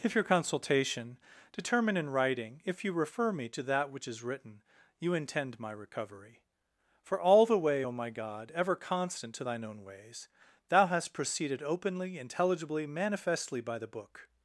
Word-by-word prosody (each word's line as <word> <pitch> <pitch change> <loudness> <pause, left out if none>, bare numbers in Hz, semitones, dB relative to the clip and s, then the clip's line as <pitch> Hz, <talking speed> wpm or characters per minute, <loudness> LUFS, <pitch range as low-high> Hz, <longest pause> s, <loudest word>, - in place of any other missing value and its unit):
If 235 - 0
your 220 - +5
consultation 135 -8 +1 0.3
determine 215 0 +2
in 160 -4 -2
writing, 130 0 0
if 185 +3 -4
you 195 - -1
refer 185 +8 0
me 125 -8 -6
to 145 - -6
that 135 +1 +1
which 135 -1 -10
is 115 -1 -9
written, 120 -5 -8 0.4
you 175 +1 -1
intend 145 -7 -3
my 110 -1 -8
recovery: 105 +1 -11 0.6
for 195 - -3
all 200 +5 +10
the 225 -2 +4
way, 145 -6 +2
O 125 - -3
my 120 -1 -5
God 110 +1 -9
(ever 180 +2 +1
constant 180 -11 -4
to 140 - -7
thine 120 -3 -4
own 105 -2 -12
ways), 100 +4 -15 0.4
thou 195 +2 +8
hast 170 -2 -1
proceeded 140 -1 -2
openly, 185 +3 -3
intelligibly, 165 +2 -1
manifestly 170 - -2
by 115 0 -5
the 110 -1 -9
book. - - -14
145 Hz, 170 wpm, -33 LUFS, 120-180 Hz, 0.6 s, all